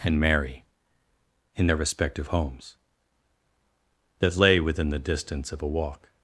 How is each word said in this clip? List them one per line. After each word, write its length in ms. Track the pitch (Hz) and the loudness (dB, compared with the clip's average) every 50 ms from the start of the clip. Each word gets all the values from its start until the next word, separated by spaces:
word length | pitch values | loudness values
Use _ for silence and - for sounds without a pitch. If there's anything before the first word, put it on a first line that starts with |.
| - | 0
and 160 | 87 80 76 | 0 0 2
"Mary," 460 | 78 78 78 76 69 67 65 - _ _ _ _ _ _ _ _ _ _ _ _ _ _ _ _ _ _ _ | 2 2 2 2 0 -4 -10 -16 _ _ _ _ _ _ _ _ _ _ _ _ _ _ _ _ _ _ _
in 120 | - 92 | 0 2
their 100 | 85 82 | 2 2
respective 520 | 76 80 - - - 82 73 - - 78 - | 0 -2 -4 -2 -4 -4 -4 -4 -8 -6 -2
homes, 480 | - 87 80 65 64 - - - - _ _ _ _ _ _ _ _ _ _ _ _ _ _ _ _ _ _ _ _ _ _ _ _ _ _ _ _ _ | -2 -2 -2 -2 -6 -14 -18 -20 -20 _ _ _ _ _ _ _ _ _ _ _ _ _ _ _ _ _ _ _ _ _ _ _ _ _ _ _ _ _
that 160 | 98 90 87 | 0 0 4
lay 240 | 90 98 95 95 87 | 6 6 6 6 6
within 300 | 80 80 80 - 80 76 | 4 0 -2 -2 -2 -2
the 80 | 73 71 | -2 -2
distance 540 | 67 - 80 73 - - 73 69 69 - | -2 -4 -4 -4 -4 -8 -8 -8 -8 -8
of 100 | - 71 | -10 -8
a 60 | 78 73 | -6 -4
walk. 420 | 76 80 78 73 73 - - _ _ _ | -4 -4 -4 -6 -8 -14 -20 _ _ _